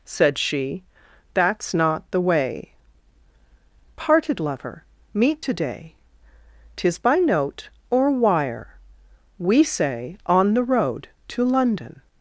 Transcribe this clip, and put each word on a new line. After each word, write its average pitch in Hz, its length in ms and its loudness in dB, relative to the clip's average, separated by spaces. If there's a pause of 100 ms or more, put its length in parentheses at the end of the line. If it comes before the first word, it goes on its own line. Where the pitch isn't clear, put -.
said 147 340 0
she 143 460 -4 (520)
"That's 185 400 0
not 160 340 0
the 185 120 -2
way, 151 520 -2 (1200)
Parted 311 440 0
lover, 147 440 -6 (300)
meet 269 300 0
to 269 100 -4
day, 160 440 -6 (840)
'Tis 175 200 0
by 269 200 2
note, 185 520 0 (200)
or 262 220 2
wire, 160 680 0 (600)
we 214 260 4
say 139 640 -2
'On 190 280 4
the 247 80 2
road, 202 460 -2 (200)
to 240 160 -4
London.' 254 580 0 (180)